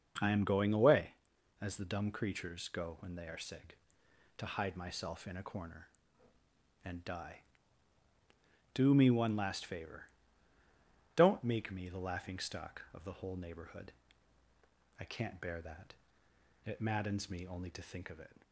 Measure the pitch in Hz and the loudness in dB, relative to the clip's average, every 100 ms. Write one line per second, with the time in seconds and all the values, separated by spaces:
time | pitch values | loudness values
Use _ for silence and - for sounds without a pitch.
0 | _ - 104 104 95 98 104 107 127 123 | _ 0 2 4 4 4 4 6 8 8
1 | 104 - _ _ _ _ 101 95 95 101 | 4 -14 _ _ _ _ -8 -6 -4 -2
2 | 104 101 104 90 87 85 - 92 85 82 | -2 -2 -4 -4 -8 -8 -8 -6 -6 -8
3 | 92 87 82 82 - 82 - - _ _ | -10 -10 -8 -10 -10 -12 -16 -20 _ _
4 | _ - - - 107 - 98 90 90 - | _ -20 -20 -10 -6 -2 -2 -2 -8 -6
5 | 87 85 - 92 95 101 85 82 82 _ | -6 -8 -8 -10 -8 -8 -10 -14 -20 _
6 | _ _ - _ _ _ _ _ 90 87 | _ _ -20 _ _ _ _ _ -10 -8
7 | 87 87 85 - _ _ _ _ _ _ | -6 -8 -8 -14 _ _ _ _ _ _
8 | _ _ _ _ _ _ _ - 131 143 | _ _ _ _ _ _ _ 4 8 10
9 | 131 117 113 107 98 92 - 87 80 73 | 10 8 4 2 0 -4 -6 -8 -8 -14
10 | - _ _ _ _ _ _ _ _ _ | -18 _ _ _ _ _ _ _ _ _
11 | _ - 180 202 117 113 - 92 90 92 | _ 8 8 8 0 0 -2 -8 -6 -4
12 | 92 92 - 92 - 90 78 - - - | -4 -4 -6 -6 -6 -8 -10 -14 -16 -14
13 | 98 90 95 92 85 85 82 90 92 - | -12 -8 -8 -6 -8 -10 -12 -14 -16 -18
14 | _ _ _ _ _ _ _ _ _ - | _ _ _ _ _ _ _ _ _ -14
15 | 87 - 113 92 90 85 80 80 - - | -10 -4 -6 -4 -6 -6 -8 -14 -16 -20
16 | _ _ _ _ _ _ - - 110 107 | _ _ _ _ _ _ -10 -2 0 0
17 | 104 101 - 90 92 90 90 85 - 90 | 0 -2 -4 -8 -6 -8 -8 -10 -10 -10
18 | 87 78 78 - _ | -10 -14 -16 -20 _